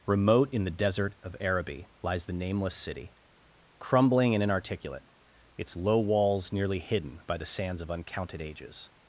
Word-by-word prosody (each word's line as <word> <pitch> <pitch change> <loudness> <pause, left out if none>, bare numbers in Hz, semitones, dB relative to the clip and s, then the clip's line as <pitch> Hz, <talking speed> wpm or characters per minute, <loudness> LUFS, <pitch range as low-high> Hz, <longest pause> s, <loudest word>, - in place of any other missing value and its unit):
Remote 110 +7 +5
in 115 -6 -1
the 90 - -3
desert 100 +3 -1
of 90 -1 -12
Araby 90 -7 -2
lies 90 -1 -2
the 95 - -8
nameless 95 +1 -2
city, - - -1 0.6
crumbling 125 -2 +5
and 105 -1 +2
inarticulate, 95 -3 -3 0.5
its - - -6
low 105 +6 +3
walls 100 -3 +2
nearly 100 -2 -1
hidden - - -4
by - - -2
the - - -9
sands 90 -2 +1
of 85 0 -9
uncounted 85 0 -7
ages. 75 -1 -10
95 Hz, 160 wpm, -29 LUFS, 90-105 Hz, 0.6 s, Remote